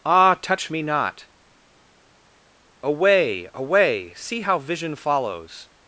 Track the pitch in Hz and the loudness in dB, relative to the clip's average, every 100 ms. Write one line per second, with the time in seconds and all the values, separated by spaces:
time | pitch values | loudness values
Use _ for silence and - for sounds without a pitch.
0 | 151 180 190 180 - 190 - 160 151 151 | 4 6 6 4 -2 -4 -4 -6 -2 -2
1 | 110 - - _ _ _ _ _ _ _ | -2 -6 -20 _ _ _ _ _ _ _
2 | _ _ _ _ _ _ _ _ 135 147 | _ _ _ _ _ _ _ _ -4 2
3 | 190 196 139 95 87 - 135 190 175 107 | 4 4 2 -4 -10 -10 0 2 4 0
4 | 87 - - 233 196 175 139 165 165 147 | -6 -16 -10 -6 -2 -2 -2 -8 -6 -6
5 | 151 139 117 87 80 - - _ | -2 -2 -2 -8 -12 -20 -20 _